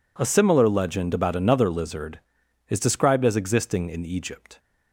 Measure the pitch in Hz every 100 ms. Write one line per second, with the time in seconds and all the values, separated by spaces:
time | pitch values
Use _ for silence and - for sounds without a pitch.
0 | _ - 113 - 208 156 113 98 92 95
1 | 87 90 90 90 95 131 101 82 80 -
2 | 78 78 _ _ _ _ _ 107 123 -
3 | 143 135 123 107 92 113 - 98 85 85
4 | 85 90 - - _ - _ _ _